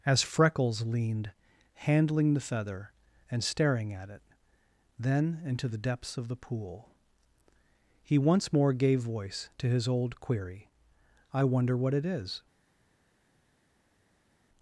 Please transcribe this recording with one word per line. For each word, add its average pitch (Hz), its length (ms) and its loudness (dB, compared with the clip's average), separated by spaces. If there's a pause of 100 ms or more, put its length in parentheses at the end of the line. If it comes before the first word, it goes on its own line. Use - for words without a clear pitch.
As 135 200 4
Freckles 123 600 2
leaned, 113 480 -2 (420)
handling 151 600 2
the 139 60 2
feather 101 520 -6 (380)
and 120 140 -2
staring 120 500 0
at 95 160 -12
it, 101 140 -20 (720)
then 147 480 0
into 131 220 -2
the 113 100 -4
depths 123 400 -6
of 120 100 -6
the 123 80 -4
pool, 107 540 -10 (1120)
he 147 140 2
once 160 340 4
more 143 220 4
gave 131 280 4
voice 110 480 -8 (100)
to 131 80 -2
his 120 200 0
old 123 320 -2
query: 98 520 -6 (600)
"I 135 120 0
wonder 127 340 2
what 131 160 0
it 143 120 -2
is!" 143 360 -6 (2250)